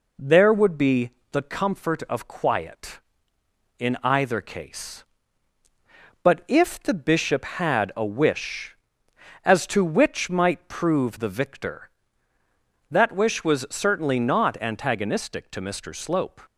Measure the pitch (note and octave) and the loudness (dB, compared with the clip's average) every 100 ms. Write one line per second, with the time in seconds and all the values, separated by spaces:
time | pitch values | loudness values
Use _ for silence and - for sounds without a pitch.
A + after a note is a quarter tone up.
0 | _ - C3+ E3 G#3 G#3+ G#3 D3+ C#3 B2+ | _ -14 4 6 8 6 2 4 2 2
1 | A#2+ _ _ C#3+ - - G3 F#3+ D#3+ D#3+ | -2 _ _ -6 -6 -4 -2 -2 -4 -4
2 | C3+ A#2 - - C#3 G#2+ E2 - - - | -4 -6 -8 -4 0 0 -4 -16 -18 -18
3 | _ _ _ _ _ _ _ _ B2 B2 | _ _ _ _ _ _ _ _ -4 -2
4 | B2 C#3 C3 A2 - F2+ D#2 - - - | 2 2 0 -4 -6 -14 -12 -14 -14 -16
5 | _ _ _ _ _ _ _ _ _ - | _ _ _ _ _ _ _ _ _ -20
6 | - _ F3 D#3+ - D4 F4 - - F#3+ | -20 _ 2 2 2 2 2 -2 -4 -2
7 | C#3+ D#3+ - C#3 - - E3+ A#2+ G2+ - | 0 0 0 -2 -4 -4 0 2 0 -4
8 | G#2+ G#2+ D3 F2+ - - - _ _ _ | -6 2 0 0 -8 -12 -14 _ _ _
9 | _ _ - - F3+ F#3 - G3+ F3 D#3+ | _ _ -20 -4 2 2 2 0 0 2
10 | D4+ - - F3+ F3 D#3+ _ - E3+ D3+ | 2 0 -4 0 0 -2 _ -4 0 2
11 | B2 G#2+ A2 G2 C#3 - F2+ D2+ - _ | 0 -2 -6 -4 -6 -6 -10 -10 -20 _
12 | _ _ _ _ _ _ _ _ _ E3 | _ _ _ _ _ _ _ _ _ 0
13 | A3+ F3+ A3 - E3 C#3+ - - G3+ G3+ | 2 2 -2 0 -2 -2 -2 -4 -2 0
14 | D3+ B2+ A#2+ F#3+ G3 - A2+ G#2+ C#3 A2 | 0 0 0 2 0 -2 -6 -4 -4 -2
15 | G#2 A#2 - F2+ _ - F#2+ - - - | -2 -4 -6 -12 _ -10 -8 -10 -12 -12
16 | - F3+ - - - | -4 -4 -4 -12 -20